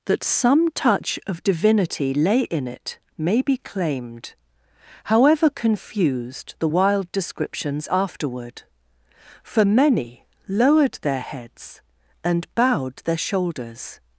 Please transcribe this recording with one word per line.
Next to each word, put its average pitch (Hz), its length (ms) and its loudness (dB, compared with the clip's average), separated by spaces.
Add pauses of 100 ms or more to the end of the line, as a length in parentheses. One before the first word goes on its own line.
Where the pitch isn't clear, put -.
That - 180 -2
some 302 480 2
touch - 560 -2
of 170 160 -6
divinity 180 680 2
lay 180 360 2
in 143 180 -4
it - 300 -12 (220)
may 190 240 0
be 269 140 0
claimed, 127 760 -6 (720)
however 285 420 6
confused 165 1080 -2
the 160 100 0
wild 190 460 0
descriptions 151 800 -6
afterward. 127 720 -4 (840)
For 214 220 2
many 202 600 2 (220)
lowered 269 540 2
their 135 180 -2
heads - 600 -12 (420)
and 175 320 0
bowed 202 480 0
their 165 160 -2
shoulders. 156 800 -6 (180)